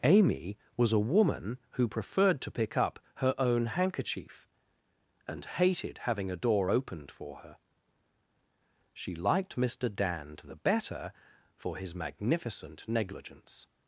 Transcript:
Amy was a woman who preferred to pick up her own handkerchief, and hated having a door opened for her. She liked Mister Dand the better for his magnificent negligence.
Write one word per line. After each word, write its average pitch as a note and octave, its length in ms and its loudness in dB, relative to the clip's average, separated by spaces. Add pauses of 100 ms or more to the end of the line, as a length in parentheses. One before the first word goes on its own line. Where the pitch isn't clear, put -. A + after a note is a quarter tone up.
Amy A2 540 6 (200)
was A#2 160 4
a G#2+ 140 4
woman B2 500 2 (140)
who B2 160 0
preferred F3 540 0
to - 100 -8
pick - 240 -2
up A2+ 240 0 (160)
her C3 220 0
own A#2+ 300 2
handkerchief, - 800 -4 (800)
and - 180 -8
hated F3 580 -2
having G2 280 -2
a F#2 40 -2
door G2 360 2
opened F#2+ 420 -2
for C#2+ 260 -12
her. D#2 200 -18 (1400)
She - 200 -6
liked G#2+ 440 0
Mister B2 320 0
Dand E2+ 560 -4
the D2+ 100 -12
better F#2+ 560 -2 (460)
for F2+ 180 -4
his F#2+ 180 -8
magnificent F2 920 -4
negligence. F2+ 800 -6 (200)